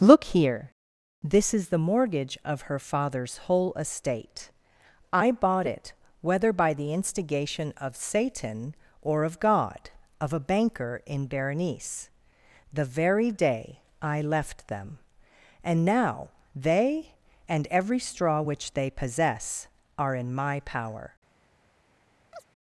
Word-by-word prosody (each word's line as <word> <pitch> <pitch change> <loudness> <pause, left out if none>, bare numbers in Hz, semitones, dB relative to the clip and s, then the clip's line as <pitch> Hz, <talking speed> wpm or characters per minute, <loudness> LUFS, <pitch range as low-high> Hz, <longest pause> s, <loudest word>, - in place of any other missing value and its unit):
Look 295 +8 +13
here! 140 - +2 0.5
This 200 +8 +5
is 205 -6 +1
the 170 -2 +1
mortgage 175 - +2
of 150 -3 -4
her 140 -1 -4
father's 135 -3 -3
whole 180 0 +2
estate. 155 -1 -5 0.6
I 205 +6 +6
bought 190 -6 +2
it - - -7 0.3
whether 190 +6 +3
by 170 -6 +3
the 145 0 -5
instigation 155 -4 -2
of 135 -3 -7
Satan 145 - -2 0.3
or 155 +1 +1
of 160 +1 -4
God 215 -2 +2 0.3
of 150 +1 -2
a 165 - +1
banker 150 - 0
in 140 -1 -4
Berenice, 140 +4 -4 0.6
the 150 0 0
very 185 - +2
day 135 - 0 0.2
I 150 -1 -1
left 150 -1 -2
them; 105 +6 -9 0.6
and 165 -1 +2
now 215 +8 +2 0.3
they, 215 - +2 0.4
and 155 -4 0
every 195 +8 +3
straw 160 -10 0
which 150 -1 -4
they 135 -2 -1
possess, 140 +4 -2 0.3
are 140 -2 0
in 125 0 -4
my 140 +1 -1
power. 110 -1 -7
155 Hz, 125 wpm, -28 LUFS, 140-185 Hz, 0.6 s, Look